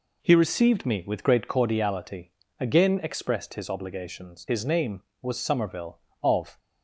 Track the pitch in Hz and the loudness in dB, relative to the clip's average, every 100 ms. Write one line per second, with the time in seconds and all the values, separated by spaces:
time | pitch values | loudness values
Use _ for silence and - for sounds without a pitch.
0 | _ _ - 170 165 - 240 220 127 101 | _ _ 6 6 6 4 4 4 0 -2
1 | 87 104 - 123 - 127 117 110 104 95 | -2 -2 2 2 2 0 2 2 0 -2
2 | - 92 87 _ _ _ 123 151 190 190 | -6 -12 -12 _ _ _ 2 4 4 0
3 | - - - 113 - - 98 98 95 92 | -4 -6 -4 -4 -4 -10 -6 -6 -6 -8
4 | 90 - 90 87 - 117 113 170 135 95 | -8 -12 -16 -16 -4 -4 0 -2 -2 -6
5 | _ _ 123 120 - 139 107 87 85 - | _ _ -6 -6 -2 -2 -2 -6 -10 -14
6 | _ _ 139 101 82 - _ _ | _ _ 0 0 -2 -20 _ _